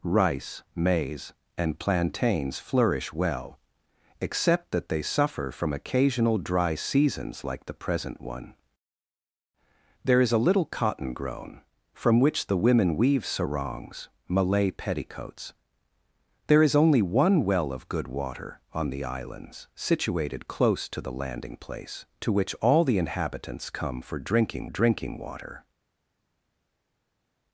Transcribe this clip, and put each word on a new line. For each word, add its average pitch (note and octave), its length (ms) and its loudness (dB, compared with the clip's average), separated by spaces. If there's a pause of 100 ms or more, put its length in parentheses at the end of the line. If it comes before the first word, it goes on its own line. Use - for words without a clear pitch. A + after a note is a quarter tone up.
Rice, E2+ 600 0 (100)
maize, E2 600 0 (240)
and D#2+ 200 0
plantains F2 800 0
flourish G#2 560 0
well, D2+ 460 -4 (600)
except - 520 0
that E2+ 180 -2
they D#2+ 140 -2
suffer D2+ 480 -2
from D#2 200 -4
occasional A#2 680 0
dry F2 340 0
seasons D#2 680 -2
like C2 240 -6
the - 60 -8
present - 460 -4
one. A#1+ 360 -10 (1500)
There B2+ 180 4
is A#2+ 100 2
a A#2 80 4
little E3+ 260 2
cotton - 480 -2
grown, A#1+ 480 -8 (320)
from A#2 260 4
which - 280 2
the G2 100 2
women G2 400 4
weave B2+ 300 2
sarongs C2 840 -6 (180)
(Malay F#2+ 440 2
petticoats). - 800 -8 (920)
There D3+ 160 8
is D3 100 4
only D3 300 6
one C3 420 4
well F2 260 2
of C2 160 -8
good D#2 200 -2
water C2 520 -6 (140)
on D#2+ 160 -2
the C2+ 140 -4
islands, A#1 720 -10
situated E2+ 720 -2
close - 420 0
to - 120 -8
the - 100 -6
landing B1+ 460 -6
place, - 480 -12 (160)
to A#2 100 0
which G2+ 240 0
all C#3+ 280 4
the B2+ 140 2
inhabitants C#2+ 720 -4
come C2 320 -6
for - 160 -8
drinking D2 540 -2
drinking F#2 540 0
water. - 460 -12 (1900)